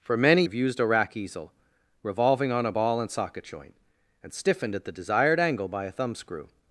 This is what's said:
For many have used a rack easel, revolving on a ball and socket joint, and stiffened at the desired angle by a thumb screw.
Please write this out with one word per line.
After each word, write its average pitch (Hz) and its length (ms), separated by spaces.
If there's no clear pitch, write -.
For 117 160
many 156 260
have 170 120
used 127 240
a 120 80
rack 110 300
easel, 90 360
revolving 123 480
on 120 120
a 110 80
ball 113 300
and 110 100
socket 92 360
joint, 73 300
and 82 120
stiffened 127 420
at 95 80
the - 80
desired 110 480
angle 127 300
by 98 160
a 95 60
thumb 120 240
screw. 78 340